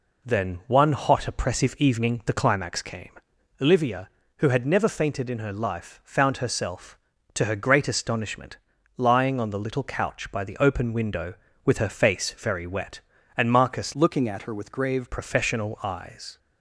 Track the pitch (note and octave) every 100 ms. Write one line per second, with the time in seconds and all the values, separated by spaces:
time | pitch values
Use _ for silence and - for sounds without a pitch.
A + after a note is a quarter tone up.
0 | _ _ A#2+ A2 F#2 F2 - B2 D3+ C3+
1 | - C#3 - - - - C3 - C#3+ A2+
2 | A#2 A#2 - - B2+ G2 F2 - - F#2
3 | - - _ _ _ _ C3+ F3+ D3 F#2
4 | F#2 _ _ _ D3 B2+ B2+ F#3+ G#3+ -
5 | D3+ C#3 B2 A#2 G#2+ G2+ A2 F2 - -
6 | _ - C3+ B2+ B2 - G2+ F2+ - -
7 | _ _ _ - G#2+ G#2 B2+ C#3+ C3 -
8 | - A2+ G#2+ - - - _ _ _ -
9 | B2 B2 C3 C3 A2 G2+ G#2+ C#3 B2+ -
10 | G2 - - G2+ F#2+ - C#3 C#3 A#2+ A2+
11 | A2 F2+ F2 F#2 _ _ - - G#2 -
12 | A#2 F2+ - - A2+ F#2 F2 F#2+ - -
13 | _ _ _ - A#2+ B2 B2+ - - C#3
14 | E3 D#3 A#2+ G2 - G#2 G2+ - C3 C3
15 | A#2+ - - - - A#2 G#2+ A2+ G2+ F2
16 | F2 - - - _ _